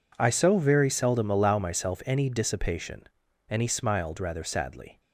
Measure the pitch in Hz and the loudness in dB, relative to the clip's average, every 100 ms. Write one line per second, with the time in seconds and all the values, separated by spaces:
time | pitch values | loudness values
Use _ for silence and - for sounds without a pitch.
0 | _ - 120 - 170 208 143 147 139 - | _ 0 0 4 4 4 4 4 2 2
1 | 123 120 104 101 104 104 90 85 92 92 | 0 2 2 2 4 2 0 -4 -4 -4
2 | - 135 135 120 107 98 - 82 - - | -4 -2 0 -2 -2 -2 -2 -2 -8 -14
3 | - _ _ _ _ 110 117 - 113 101 | -18 _ _ _ _ -2 -2 0 0 0
4 | 82 80 90 82 - 95 65 - - - | -2 -4 -4 -4 -4 -4 -4 -8 -18 -20
5 | _ | _